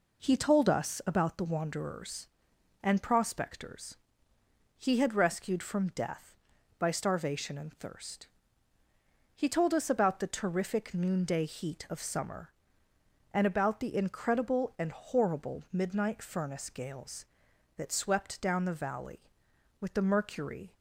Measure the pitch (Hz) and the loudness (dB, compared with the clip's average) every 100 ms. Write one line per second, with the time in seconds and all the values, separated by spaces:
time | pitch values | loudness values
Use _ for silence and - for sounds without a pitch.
0 | _ _ - 262 - 302 226 147 - - | _ _ 2 2 8 8 8 4 0 -4
1 | - 180 165 - 170 160 156 151 147 - | 0 2 0 0 -4 -2 -2 -4 -6 -8
2 | - - - _ _ _ _ _ 190 196 | -12 -12 -14 _ _ _ _ _ 2 2
3 | - 233 220 - - - - - - - | 4 2 2 -4 -8 -8 -14 -14 -16 -18
4 | _ _ _ _ _ _ _ _ - 240 | _ _ _ _ _ _ _ _ 0 4
5 | 269 208 170 - - 180 - 202 185 - | 4 6 4 2 -4 -4 -2 -2 0 -2
6 | - - - _ _ _ _ _ 170 165 | -4 -6 -14 _ _ _ _ _ 0 0
7 | 202 185 151 143 - 143 151 - - - | 0 0 -2 -4 -6 -8 -10 -12 -14 -12
8 | - - - _ _ _ _ _ _ _ | -16 -16 -20 _ _ _ _ _ _ _
9 | _ _ _ _ 285 311 349 320 - 233 | _ _ _ _ 0 4 4 2 0 4
10 | 196 - 190 - 196 175 190 220 - 175 | 2 2 -6 -4 -2 0 0 -2 -2 -2
11 | 180 185 180 165 156 - 165 160 - 160 | 0 0 2 0 0 -4 -8 -8 -10 -8
12 | - - - - - _ _ _ _ _ | -4 -4 -6 -10 -14 _ _ _ _ _
13 | _ _ _ 202 202 190 202 214 247 190 | _ _ _ 2 2 4 2 0 -2 0
14 | 196 - - 233 240 254 254 - 165 - | -2 -2 0 0 2 0 -2 -4 -6 -6
15 | - 254 208 156 135 143 - 180 185 196 | 0 2 2 0 -6 -10 -4 -2 0 0
16 | 208 220 - 180 143 139 - - 127 135 | -2 -4 -6 -6 -6 -8 -10 -10 -10 -10
17 | - - - _ _ _ _ - 151 - | -14 -16 -16 _ _ _ _ -10 -4 -4
18 | - 196 - - 190 180 180 160 135 131 | 0 0 0 -4 0 2 0 -2 -6 -6
19 | 127 - _ _ _ _ _ _ 196 208 | -10 -14 _ _ _ _ _ _ -4 0
20 | 190 202 208 - 143 - 190 _ | 4 2 2 -8 -8 -10 -14 _